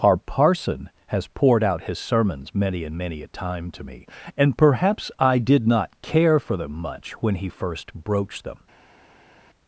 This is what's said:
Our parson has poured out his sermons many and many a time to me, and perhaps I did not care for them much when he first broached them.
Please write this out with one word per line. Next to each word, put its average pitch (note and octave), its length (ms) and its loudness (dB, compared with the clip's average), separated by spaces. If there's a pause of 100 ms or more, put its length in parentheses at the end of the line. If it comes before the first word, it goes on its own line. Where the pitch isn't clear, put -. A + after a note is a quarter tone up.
Our G2 160 6
parson G#2+ 720 -2 (180)
has - 200 -4
poured A#2+ 360 2
out F#2 200 0
his - 160 -6
sermons F#2+ 560 -2
many F#2+ 280 0
and D#2 140 -6
many E2+ 240 -6
a - 60 -12
time F2+ 440 -8
to - 120 -14
me, - 240 -14 (280)
and C#3+ 220 2
perhaps D3+ 640 2
I C3 180 4
did B2 300 4
not A2+ 340 0
care D#3+ 380 2
for G#2+ 180 -4
them D2+ 140 -6
much D#2+ 400 -8 (100)
when G#2+ 140 2
he F2+ 140 -6
first - 440 -8
broached G2+ 500 -4
them. - 180 -12 (1040)